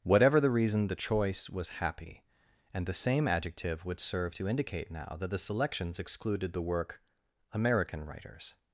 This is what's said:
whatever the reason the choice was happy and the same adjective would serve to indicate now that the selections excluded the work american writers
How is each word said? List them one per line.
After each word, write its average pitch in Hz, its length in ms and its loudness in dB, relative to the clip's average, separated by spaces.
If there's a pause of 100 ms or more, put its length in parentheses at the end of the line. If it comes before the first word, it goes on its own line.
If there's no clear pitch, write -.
whatever 120 360 8
the 139 100 6
reason 107 380 4
the 95 80 0
choice 104 540 0
was - 300 -6
happy 82 440 -6 (500)
and 90 120 -2
the 92 80 -2
same 139 340 2
adjective 85 580 -4
would 90 140 -4
serve 90 340 0
to 98 140 -4
indicate 110 420 -4
now 80 300 -10
that 92 100 -4
the 95 80 0
selections 101 640 -2
excluded 92 540 -4
the 87 80 -2
work 85 400 -4 (500)
american 104 540 0
writers - 480 -12 (200)